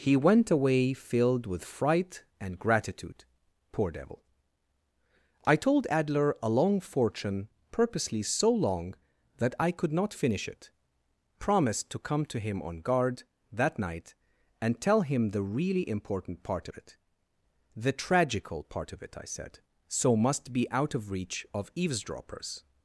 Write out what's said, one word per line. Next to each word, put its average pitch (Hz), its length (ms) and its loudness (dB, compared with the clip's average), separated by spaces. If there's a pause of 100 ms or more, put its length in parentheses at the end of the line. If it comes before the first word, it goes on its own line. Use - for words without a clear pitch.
He 139 160 4
went 202 320 6
away 131 460 4
filled 123 500 0
with 90 180 -4
fright - 600 -2 (160)
and 92 180 -8
gratitude, - 680 -2 (480)
poor 95 180 0
devil. 71 320 -14 (1200)
I 151 120 6
told 269 340 2
Adler 147 500 2
a 113 80 -2
long 175 300 4
fortune 104 720 -2 (240)
purposely 170 500 -2
so - 260 0
long 101 460 0 (440)
that 120 200 0
I 175 140 2
could 160 200 -2
not 185 220 -2
finish 113 320 0
it; - 240 -14 (680)
promised 170 500 2
to - 80 -6
come 147 280 -2
to 120 120 -6
him 101 240 -4
on 82 180 -8
guard, 127 440 0 (260)
that 123 260 0
night, 87 380 -6 (460)
and 120 200 0
tell 214 200 4
him 127 300 0
the 101 120 -2
really 175 460 -2
important 95 560 -6
part 90 240 -4
of - 100 -12
it - 220 -20 (760)
the 127 200 -2
tragical 120 720 0
part - 280 -8
of - 100 -14
it, - 140 -16
I 71 80 -12
said - 360 -14 (280)
so - 260 2
must 123 380 2
be 120 200 0
out 139 220 -2
of 107 160 -6
reach 95 440 -6
of 101 200 -4
eavesdroppers. - 920 -6 (180)